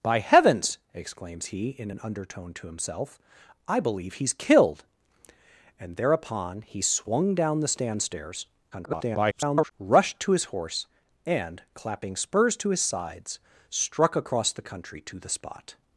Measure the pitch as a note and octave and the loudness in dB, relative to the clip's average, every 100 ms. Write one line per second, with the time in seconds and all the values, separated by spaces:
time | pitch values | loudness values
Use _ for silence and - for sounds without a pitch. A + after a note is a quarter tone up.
0 | A#2 A2+ - E4+ D#4 A2+ - - _ F2 | 2 0 8 8 8 4 -2 -6 _ -14
1 | E2+ - F2+ E2+ - F#2+ A#2 C#3 G#2 F#2+ | -12 -12 -12 -10 -8 -4 -6 -6 -10 -8
2 | A2 G2+ F#2+ - F2 E2+ E2+ E2 - E2+ | -8 -8 -8 -12 -12 -12 -14 -10 -8 -6
3 | C#3 - _ - - _ - A#3 C#3+ G2 | -8 -10 _ -20 -20 _ -2 0 0 -2
4 | F#2 - C3+ - - C#4+ G2+ D2+ _ _ | -6 -4 -4 -4 6 8 8 0 _ _
5 | _ _ - _ _ - - _ F2 F2 | _ _ -20 _ _ -20 -20 _ -12 -2
6 | B2+ D#3 - A2 F2+ G2 - G2+ - - | 2 2 0 -4 -4 -8 -10 -4 -2 -2
7 | - A#2 G3 F3+ D#3+ D#3 D3 - A#2+ G#2+ | 0 2 2 2 2 0 -2 -2 -2 -2
8 | - E2 D2+ F#2 - _ _ G2 F2 D#2+ | -4 -8 -10 -12 -14 _ _ -14 -8 -4
9 | A#2+ G#2 G#2+ - D3 D3+ D#3 _ F#2+ C#3+ | -2 2 2 2 0 2 0 _ 6 6
10 | F#3+ - - F3+ - G2 E2 - - _ | 6 -4 0 0 0 -6 -6 -8 -10 _
11 | _ _ - D#3+ E2+ E2+ _ - - G#2 | _ _ -4 -4 -4 -12 _ -10 -8 -6
12 | G2 F#2+ - G3 A#3 - G3+ F#3 - F2+ | -6 -6 0 4 4 2 0 0 0 -2
13 | E2+ D#2+ - - _ - _ - - - | -6 -10 -14 -14 _ -20 _ -4 -4 4
14 | D#3 D#3+ - A#2+ A2 - - F#2+ E2 D#2 | 4 4 -2 -2 -2 -4 -12 -12 -12 -14
15 | - F#2 F#2 - - - - - _ | -12 -12 -8 -8 -8 -14 -18 -20 _